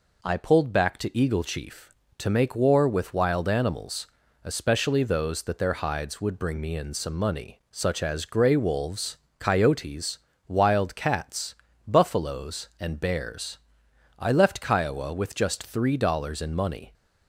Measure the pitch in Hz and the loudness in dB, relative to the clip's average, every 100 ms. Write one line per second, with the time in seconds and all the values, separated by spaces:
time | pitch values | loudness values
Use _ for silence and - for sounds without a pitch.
0 | _ _ 90 90 - 156 143 98 90 - | _ _ -4 -4 4 4 6 2 2 0
1 | 110 117 135 101 85 - - - - _ | -4 0 2 2 -2 -6 -8 -18 -20 _
2 | _ - 101 107 127 113 131 139 143 95 | _ -6 0 2 0 2 4 6 4 0
3 | 87 92 90 87 87 110 123 65 52 - | -2 0 0 2 0 0 0 -2 -8 -10
4 | - _ _ _ - - - 113 - 139 | -12 _ _ _ -8 -4 0 0 2 0
5 | 120 80 78 80 - 85 92 87 80 76 | 2 0 0 -4 -6 -2 -2 0 -2 -4
6 | 73 - 104 90 85 78 78 80 71 - | -6 -4 -4 -2 -4 -4 -4 -6 -6 -8
7 | 82 80 107 73 - - _ - 92 - | -6 -2 -2 -2 -8 -20 _ -2 -2 0
8 | 80 76 - 110 123 147 95 71 73 98 | -2 -4 -2 2 4 4 2 -2 -4 -6
9 | - - _ _ - 95 113 143 78 73 | -8 -10 _ _ 0 4 4 4 -4 -8
10 | - - _ _ - 92 101 104 95 - | -8 -10 _ _ -4 4 4 4 0 -2
11 | 156 101 - - - - _ _ - 131 | -2 -2 -4 -10 -10 -12 _ _ 2 4
12 | 180 - 73 65 69 - - _ 85 76 | 4 0 -2 -6 -8 -12 -14 _ -6 -2
13 | 90 87 58 - - - _ _ _ _ | -2 -2 -4 -10 -12 -14 _ _ _ _
14 | _ _ 104 139 190 - - 101 78 69 | _ _ 0 4 4 2 0 0 0 -4
15 | 69 85 101 - 98 - - 117 127 139 | -6 -4 -4 -2 -2 -2 -6 -2 0 2
16 | 104 80 71 78 78 82 95 - - _ | 0 0 -4 -6 -4 -2 -2 -4 -14 _
17 | _ _ | _ _